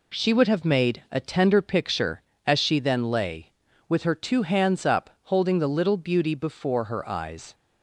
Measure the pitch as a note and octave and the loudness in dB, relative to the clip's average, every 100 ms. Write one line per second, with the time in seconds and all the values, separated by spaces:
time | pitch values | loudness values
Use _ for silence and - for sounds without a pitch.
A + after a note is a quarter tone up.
0 | _ - - A3+ A#3+ G#3 D#3+ C3+ B2 A#2 | _ -4 0 4 4 2 2 2 2 -2
1 | _ C3 - F3+ F#3 G3+ - F3+ - - | _ -8 -2 2 4 4 2 -2 -2 -2
2 | G2 D#2+ _ _ - D3 - D3+ C3 B2 | -2 -4 _ _ -2 0 0 0 0 0
3 | A#2 A#2 F#2 E2 - _ _ _ _ E3 | 0 -2 -4 -8 -16 _ _ _ _ -2
4 | E3+ D#3 - B3+ E3 G3 F#3+ F#3 D3+ A2 | -2 -4 -2 -2 0 0 2 0 0 0
5 | - _ - F#3+ F#3 F#3 C#3+ D3 F3+ G3+ | -2 _ -2 0 2 0 0 0 0 -2
6 | D#3+ F3 E3 D3 D#3+ - C#3+ B2 G#2+ A2 | 0 0 0 -4 -6 -6 -4 -2 -2 -8
7 | - F2+ D#2+ E2 - _ _ _ | -6 -6 -6 -12 -18 _ _ _